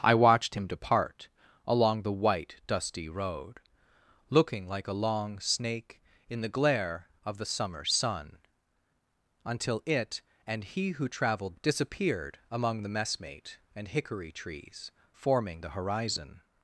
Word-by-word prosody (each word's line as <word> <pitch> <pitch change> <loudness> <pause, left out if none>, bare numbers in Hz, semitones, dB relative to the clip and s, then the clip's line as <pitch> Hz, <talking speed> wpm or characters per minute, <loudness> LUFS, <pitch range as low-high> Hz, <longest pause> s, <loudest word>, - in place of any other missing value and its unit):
I 115 - +9
watched 115 0 +8
him 100 -2 -3
depart - - 0 0.4
along 110 -2 +5
the 105 - -2
white 100 +1 +1
dusty 85 -2 -2
road, 95 +2 -6 0.7
looking 130 - +4
like 100 0 -6
a 100 - -3
long 105 0 -1
snake 115 +3 -1 0.3
in 120 -1 -6
the 115 - -2
glare 105 - +2 0.2
of 105 -1 -6
the 110 - -6
summer 90 -12 -3
sun, - - +2 1.1
until 120 -1 -2
it 145 -8 0 0.3
and 110 -1 -3
he 190 - -2
who 150 -6 -2
travelled 105 -7 -1
disappeared 150 +5 0
among 115 -2 -1
the 100 - -6
messmate 105 -9 -4 0.2
and 105 0 -10
hickory 110 - -4
trees 80 -3 -11 0.2
forming 110 -12 +1
the 90 - -9
horizon. 100 -4 -3
110 Hz, 135 wpm, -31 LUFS, 95-120 Hz, 1.1 s, I